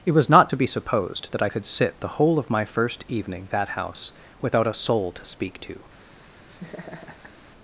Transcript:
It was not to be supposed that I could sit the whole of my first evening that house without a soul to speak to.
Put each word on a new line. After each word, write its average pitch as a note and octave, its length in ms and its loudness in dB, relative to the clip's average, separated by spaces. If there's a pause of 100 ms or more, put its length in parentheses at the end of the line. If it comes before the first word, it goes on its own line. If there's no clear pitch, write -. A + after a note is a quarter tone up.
It F#3 80 2
was D3 180 4
not D#3+ 200 8
to C#3 80 -2
be B2+ 100 2
supposed - 640 -4
that A2 100 -4
I G#2 80 0
could G#2 200 -4
sit - 360 0
the G#2+ 80 -6
whole D#3 300 2
of C3+ 120 -4
my G#2+ 140 2
first A#2 420 -2
evening F#2+ 440 -6
that G2+ 200 -2
house - 420 -8 (280)
without A#2 260 2
a G#2+ 80 -2
soul G2+ 380 0
to - 120 -16
speak - 360 -6
to. - 240 -14 (1800)